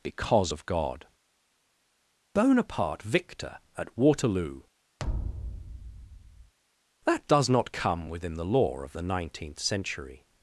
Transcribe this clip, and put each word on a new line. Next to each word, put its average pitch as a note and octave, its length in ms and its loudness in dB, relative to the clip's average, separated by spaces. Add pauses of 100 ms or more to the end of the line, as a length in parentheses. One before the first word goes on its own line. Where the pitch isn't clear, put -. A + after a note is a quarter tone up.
Because - 480 2
of D#2 160 -6
God. D2+ 400 -4 (1300)
Bonaparte G#3+ 680 2
victor - 560 -4 (200)
at - 200 -8
Waterloo; F#2+ 640 2 (2500)
that E4 240 0
does C#3+ 200 6
not B2 240 4
come E2 380 -2
within E2+ 260 -6
the E2 100 -4
law F2+ 360 2
of C#2 120 -10
the E2+ 100 -6
nineteenth E2+ 560 -6
century. D2 680 -6 (180)